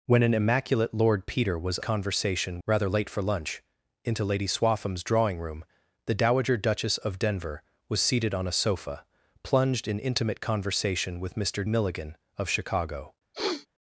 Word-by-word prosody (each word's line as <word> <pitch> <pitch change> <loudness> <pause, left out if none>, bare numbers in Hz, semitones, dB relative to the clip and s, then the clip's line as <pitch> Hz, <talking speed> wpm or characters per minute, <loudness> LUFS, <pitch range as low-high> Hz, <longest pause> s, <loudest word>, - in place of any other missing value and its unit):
When 120 -1 +7
an 115 0 +5
immaculate 115 +2 +2
Lord 110 -3 +3
Peter 100 -9 0
was 90 +2 -2
conversation, 100 -4 -1
rather 105 -3 +2
late 105 +1 0
for 100 - -4
lunch, 95 -6 -3 0.4
into 115 -2 -1
Lady 100 0 -1
Swaffham's 100 -5 +1
drawing 110 -5 +2
room, 80 -1 -8 0.4
the 115 - +1
Dowager 125 +3 +3
Duchess 110 0 +1
of 100 -3 -5
Denver 95 -8 -2 0.3
was - - +1
seated 115 -4 +3
on 95 -1 -2
a - - -5
sofa, 70 -3 0 0.4
plunged 130 -4 +2
in 105 -1 -2
intimate 115 -4 -1
conversation 100 -4 -1
with 90 -1 -7
Mister. 100 -1 -1
Milligan 95 -8 -2 0.2
of - - -3
Chicago. - - -2
105 Hz, 150 wpm, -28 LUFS, 95-115 Hz, 0.4 s, When